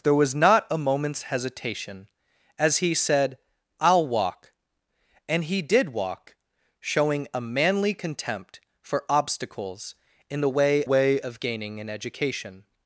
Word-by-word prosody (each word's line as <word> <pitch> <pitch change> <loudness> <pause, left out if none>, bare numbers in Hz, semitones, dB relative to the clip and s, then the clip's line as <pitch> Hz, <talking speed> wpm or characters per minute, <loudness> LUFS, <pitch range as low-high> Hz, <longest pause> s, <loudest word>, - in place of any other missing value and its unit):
There 145 -1 +5
was 145 -3 +4
not 190 +9 +6
a - - +1
moment's 145 0 -1
hesitation 120 -6 -6 0.5
as 155 0 +4
he 175 -3 +1
said, 140 -4 +2 0.4
"I'll 175 -3 +5
walk." 115 -7 -3 0.8
And 165 +2 0
he 190 +4 -1
did 180 - +3
walk, 95 -7 -7 0.4
showing 150 -1 0
a 125 - -2
manly 180 - +2
contempt 170 -6 -7 0.2
for - - -4
obstacles 95 +2 -2 0.4
in 145 +1 -4
the 140 - +3
way 145 +1 +3
way 135 0 +3
of 120 -3 -10
gaining 110 -4 -5
an 105 - -10
education. 105 -2 -6
140 Hz, 135 wpm, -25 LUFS, 120-150 Hz, 0.8 s, not